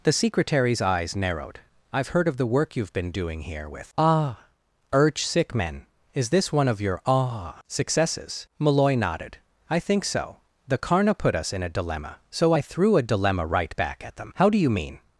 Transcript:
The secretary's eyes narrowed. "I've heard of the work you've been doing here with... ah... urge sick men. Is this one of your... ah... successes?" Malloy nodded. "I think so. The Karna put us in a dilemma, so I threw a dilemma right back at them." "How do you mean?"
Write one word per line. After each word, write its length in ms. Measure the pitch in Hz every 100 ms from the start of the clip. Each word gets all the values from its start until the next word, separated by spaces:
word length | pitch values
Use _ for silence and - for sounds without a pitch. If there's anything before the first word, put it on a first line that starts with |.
The 80 | -
secretary's 680 | - 233 190 160 147 123 117
eyes 340 | 98 90 87
narrowed. 440 | 101 92 80 71 - _ _ _
"I've 140 | 131 131
heard 200 | 175 170
of 100 | 127
the 100 | 123
work 280 | 127 156
you've 160 | - 101
been 200 | 98 87
doing 300 | 90 85 80
here 280 | 73 78 76
with... 240 | 69 - -
ah... 480 | 160 160 147 110 _ _ _ _ _
urge 320 | 135 151 - -
sick 280 | 175 160
men. 320 | 117 85 69 - _ _
Is 160 | 143 117
this 220 | 180 -
one 160 | 147 135
of 120 | 101
your... 220 | 101 90 -
ah... 540 | 131 127 117 90 - -
successes?" 800 | - 135 - 160 - - - - _
Malloy 340 | 151 143 139
nodded. 460 | 127 95 82 - - _ _ _
"I 80 | 165
think 260 | - 202 -
so. 320 | - - - _ _ -
The 100 | 127
Karna 380 | - 180 208 196
put 180 | 135
us 180 | 87 -
in 120 | 95
a 60 | 90
dilemma, 480 | 80 85 78 73 - _
so 240 | - 165
I 80 | 160
threw 380 | - - 208 190
a 40 |
dilemma 440 | 117 107 98 95
right 280 | 80 92 82 -
back 260 | 76 -
at 140 | 117 -
them." 160 | 107
"How 140 | - 196
do 80 | 214
you 120 | 147
mean?" 300 | 101 71 - _